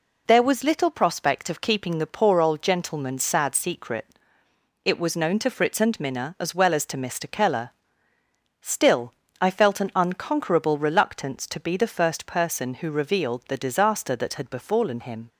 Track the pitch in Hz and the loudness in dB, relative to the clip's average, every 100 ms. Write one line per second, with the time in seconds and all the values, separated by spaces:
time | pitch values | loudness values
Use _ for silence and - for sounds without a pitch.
0 | _ _ - 233 247 269 269 320 339 - | _ _ 6 6 6 2 0 0 0 2
1 | 175 - 143 135 - 160 - 214 175 165 | 0 2 -2 -2 -6 -6 -2 -2 -2 -4
2 | 156 - 214 180 160 156 - 180 - 151 | -4 2 4 6 4 2 0 -2 -2 -6
3 | 135 131 - 147 139 - 185 165 - 110 | -6 -4 -2 0 0 -2 -4 -8 -6 -8
4 | - _ _ _ _ _ _ _ 185 - | -8 _ _ _ _ _ _ _ -2 0
5 | 170 165 160 208 262 - 180 - 220 220 | -2 0 0 0 -2 0 -2 2 0 0
6 | 143 127 135 - - 170 185 156 - 139 | -4 -4 -8 -8 -8 2 2 2 -2 -6
7 | 127 - - - 208 123 123 _ _ _ | -6 -8 -10 0 0 0 -6 _ _ _
8 | _ _ _ _ _ _ - - 294 139 | _ _ _ _ _ _ -10 2 4 4
9 | 120 _ _ _ 185 - 208 196 196 190 | 0 _ _ _ 0 4 4 4 -2 2
10 | 180 185 - 202 - 165 156 147 151 175 | 0 -2 -4 -4 2 2 2 0 2 2
11 | - - 139 131 - 156 165 185 226 - | 0 -4 -10 -8 -10 -8 -4 -2 -2 0
12 | 165 - - 175 170 - 127 127 165 147 | -2 -2 -6 -2 -2 -2 -6 -4 -4 -4
13 | 143 196 135 123 - 135 131 123 214 208 | -2 -2 -2 -4 -6 -6 -2 2 2 0
14 | - 123 - - 131 127 - 220 208 120 | -4 -4 -4 -6 -8 -10 -2 -2 0 -4
15 | 127 113 117 | -8 -12 -12